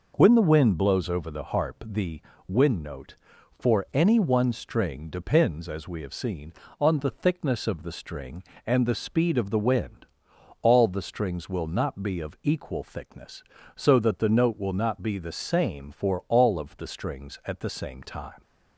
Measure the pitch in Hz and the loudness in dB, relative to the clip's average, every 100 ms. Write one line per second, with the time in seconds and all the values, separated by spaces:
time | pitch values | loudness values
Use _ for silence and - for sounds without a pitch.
0 | _ - 185 233 180 156 127 82 98 95 | _ 4 6 8 6 6 6 4 4 2
1 | 85 87 78 76 71 101 71 - 113 104 | 2 -4 -4 -8 -4 -2 -2 -8 -6 -4
2 | 90 78 _ _ - 98 143 95 73 67 | -4 -6 _ _ -4 2 2 2 -6 -12
3 | 69 - _ - _ _ 127 107 - 131 | -14 -20 _ -20 _ _ 2 2 0 0
4 | 180 233 160 123 127 113 - 117 90 69 | 4 4 2 2 2 -2 -4 -2 -2 -4
5 | 78 - - 156 131 76 82 78 85 82 | -8 -8 0 2 2 -2 -8 -8 -8 -10
6 | 71 - 120 82 76 - - - 147 160 | -10 -6 -6 -6 -12 -18 -20 -2 0 0
7 | 135 - 180 180 143 120 - 85 82 - | -2 0 -2 0 -4 -2 -2 -4 -8 -10
8 | - 82 65 82 - - - 127 120 117 | -10 -10 -8 -14 -16 -14 -2 0 2 -2
9 | - 165 175 131 101 107 107 131 67 - | -2 -2 0 0 0 0 2 0 -2 -14
10 | - _ _ _ - - 113 123 110 95 | -20 _ _ _ -20 0 4 6 4 0
11 | - - 101 87 - 92 82 90 143 - | -8 -4 -2 -2 -4 -4 -2 -2 -4 -4
12 | 101 90 78 - 143 156 - 78 - - | -6 -4 -6 -4 -2 -2 -4 -8 -8 -12
13 | - 64 - - _ - - - - 127 | -12 -18 -18 -20 _ -20 -20 0 4 6
14 | 110 98 107 113 123 104 98 92 113 104 | 4 2 2 4 2 0 -4 -2 -2 -4
15 | 107 98 82 - - 170 147 71 73 - | -4 -4 -6 -10 -2 -2 -2 -6 -14 -4
16 | 98 90 _ 120 123 90 73 - 80 - | -2 -2 _ 4 4 0 -6 -10 -12 -8
17 | 87 69 69 - - 92 107 - 71 65 | -8 -8 -12 -12 -10 -6 -8 -6 -10 -10
18 | - 78 73 - _ _ _ | -12 -12 -12 -16 _ _ _